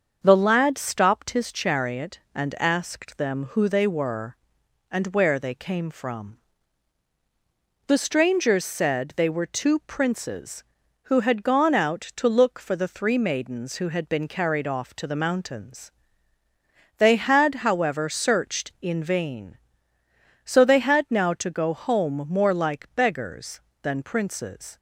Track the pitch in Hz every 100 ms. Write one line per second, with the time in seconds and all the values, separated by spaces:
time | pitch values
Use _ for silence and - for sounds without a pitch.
0 | _ _ 190 190 202 226 285 269 - -
1 | 190 214 - 247 226 - 190 143 123 123
2 | 165 - _ - 143 - 165 170 170 -
3 | - - 139 135 135 220 208 202 202 160
4 | 135 113 113 - _ _ _ _ _ 185
5 | 190 196 180 139 131 127 - 180 165 -
6 | 127 113 104 113 _ _ _ _ _ _
7 | _ _ _ _ _ _ _ _ - 285
8 | - 302 339 381 254 190 - - 160 131
9 | 139 - 165 160 170 - 285 302 - -
10 | 262 226 - 95 67 - _ _ _ _
11 | - 262 226 220 254 262 320 254 151 175
12 | - - 247 220 254 - - 175 185 -
13 | 202 247 202 135 127 120 123 - 180 170
14 | 160 156 151 - 170 151 143 131 123 -
15 | 143 147 160 180 180 117 104 131 - _
16 | _ _ _ _ _ _ _ _ _ _
17 | 220 226 254 277 302 269 233 180 160 143
18 | 156 - - 208 - - - _ 185 165
19 | 156 180 160 120 95 85 _ _ _ _
20 | _ _ _ _ - 262 254 269 240 294
21 | 302 214 180 175 190 165 160 160 - 226
22 | 160 143 143 185 202 175 160 147 - -
23 | 247 139 101 71 - - _ _ 147 139
24 | - 226 196 - 104 98 - -